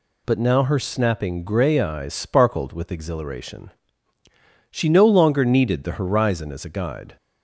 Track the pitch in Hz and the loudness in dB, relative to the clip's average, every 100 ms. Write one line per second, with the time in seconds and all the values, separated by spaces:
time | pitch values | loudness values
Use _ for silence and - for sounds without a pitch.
0 | _ _ - 107 120 127 131 143 - - | _ _ -4 0 2 2 2 -2 -4 0
1 | 120 110 95 87 87 110 143 151 90 76 | 0 0 -4 -4 -2 0 2 2 -2 -4
2 | 69 - - 143 123 82 67 85 85 82 | -8 -10 -2 2 2 0 -6 -8 -8 -8
3 | 78 80 73 65 - 52 50 _ _ _ | -8 -8 -8 -10 -12 -16 -18 _ _ _
4 | _ _ _ _ _ _ _ - 156 170 | _ _ _ _ _ _ _ -4 2 6
5 | 220 196 160 143 123 131 120 78 85 80 | 6 6 4 4 2 2 2 0 -4 -6
6 | 92 104 110 85 76 69 80 98 85 55 | -2 2 0 -2 -6 -10 -8 -6 -6 -8
7 | 50 - _ _ | -14 -20 _ _